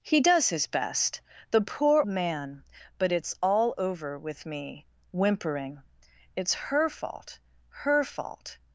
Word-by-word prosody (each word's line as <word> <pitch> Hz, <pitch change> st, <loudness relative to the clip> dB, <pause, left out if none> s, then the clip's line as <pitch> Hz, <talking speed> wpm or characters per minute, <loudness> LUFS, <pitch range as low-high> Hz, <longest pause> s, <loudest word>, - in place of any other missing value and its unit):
He 310 Hz, -, +4 dB
does 345 Hz, +1 st, +6 dB
his 160 Hz, -4 st, +1 dB
best, -, -, 0 dB, 0.3 s
the 225 Hz, -, +6 dB
poor 295 Hz, +8 st, +4 dB
man! 160 Hz, -8 st, -4 dB, 0.3 s
but 185 Hz, -1 st, +1 dB
it's 175 Hz, -2 st, -1 dB
all 210 Hz, +5 st, +3 dB
over 170 Hz, -7 st, -4 dB
with 155 Hz, +1 st, -10 dB
me'" 145 Hz, -1 st, -9 dB, 0.3 s
(whimpering)"' 155 Hz, -8 st, -1 dB, 0.5 s
it's 185 Hz, 0 st, +1 dB
her 295 Hz, +3 st, +1 dB
fault, 300 Hz, -, -11 dB, 0.3 s
her 290 Hz, +1 st, +2 dB
fault.' 280 Hz, -, -9 dB
185 Hz, 130 wpm, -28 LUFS, 150-240 Hz, 0.5 s, does